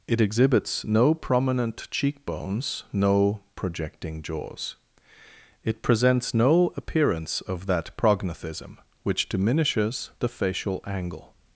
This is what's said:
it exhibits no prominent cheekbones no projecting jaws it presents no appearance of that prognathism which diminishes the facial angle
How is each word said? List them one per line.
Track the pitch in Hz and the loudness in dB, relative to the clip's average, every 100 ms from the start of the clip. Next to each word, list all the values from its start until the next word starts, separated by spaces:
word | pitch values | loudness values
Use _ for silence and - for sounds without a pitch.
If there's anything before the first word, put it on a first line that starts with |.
| - | 0
it | 113 | 2
exhibits | 104 107 135 120 - - | 2 4 4 4 2 -6
no | - 107 135 | 0 4 4
prominent | 160 - 127 131 127 117 113 - | 2 0 0 2 0 -2 -4 -8
cheekbones | - 139 143 - 78 87 104 - - - | -2 -2 -2 -8 -6 -4 -4 -4 -10 -6
no | 101 98 101 101 107 _ | 0 2 4 2 0 _
projecting | - 95 85 78 _ 80 80 | -6 -6 -4 -8 _ -8 -8
jaws | 78 80 - - - - _ _ _ - - - - _ | -6 -6 -6 -10 -12 -14 _ _ _ -20 -20 -20 -20 _
it | - 110 | -4 -2
presents | - 113 127 127 - | 2 4 4 2 0
no | 113 123 170 180 | 2 4 4 2
appearance | - - 160 143 82 80 - | -2 -4 0 2 0 -4 -8
of | - 90 95 | -6 -6 -2
that | 90 - - | -2 -2 0
prognathism | 113 101 92 - 82 80 - 104 _ _ | 2 2 0 -6 -8 -10 -14 -18 _ _
which | 101 92 - | -2 -2 -2
diminishes | 98 101 147 151 - 107 123 - _ | 0 2 2 0 0 -2 -4 -12 _
the | 123 | -6
facial | - 98 92 101 95 | -2 -2 -2 -4 -4
angle | 101 98 87 85 - _ _ | -4 -4 -4 -8 -14 _ _